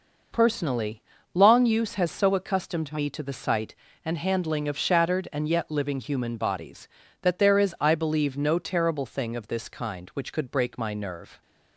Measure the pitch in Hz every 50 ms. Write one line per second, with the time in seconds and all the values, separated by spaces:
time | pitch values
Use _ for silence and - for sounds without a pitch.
0 | _ _ _ _ _ _ - - 226 233 220 - 180 147 127 120 110 107 110 -
1 | _ _ _ _ _ _ _ 175 190 214 233 247 247 233 220 220 233 - - 202
2 | 180 160 - - 208 196 196 185 - - 196 190 - - - 165 160 - 156 156
3 | 147 147 - - 139 135 135 - - 143 120 110 113 - - _ _ - _ _
4 | _ 160 170 151 156 190 190 185 170 160 156 151 147 147 147 - - - 180 170
5 | 170 165 180 185 175 - - 147 151 151 165 170 - _ 156 147 139 143 139 135
6 | 117 - 147 131 123 117 117 110 113 101 95 92 82 69 - - - _ _ -
7 | - _ _ _ - 180 180 - 202 202 202 202 202 190 - _ 143 151 165 151
8 | 160 151 156 156 147 143 131 143 143 151 160 175 - - - 175 165 165 160 147
9 | 135 - - - 120 113 117 120 110 - 113 117 - - - - 123 110 95 90
10 | 90 - _ 139 127 - - - 139 123 - 139 123 120 - - 117 107 104 104
11 | 104 95 87 85 98 - - - _ _ _ _ _ _ _